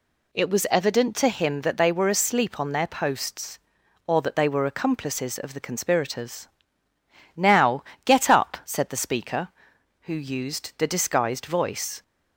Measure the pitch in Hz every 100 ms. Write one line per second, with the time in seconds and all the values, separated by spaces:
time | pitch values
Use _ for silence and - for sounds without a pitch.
0 | _ _ _ - 185 196 - 180 196 214
1 | 247 - 254 - 156 143 151 160 170 170
2 | 190 202 - 240 220 - 143 147 170 -
3 | 151 131 - - - - _ _ _ _
4 | - 165 143 - 151 139 139 - 262 254
5 | 147 - 127 - 139 135 - 120 - 175
6 | 139 - 117 - - _ _ _ _ _
7 | _ - - - 190 196 127 131 - -
8 | - 269 - 185 - - - - 139 123
9 | - 127 - 127 180 _ _ _ _ _
10 | - 160 135 131 131 143 - - 156 175
11 | - 139 117 127 - 175 117 104 - -
12 | _ _ _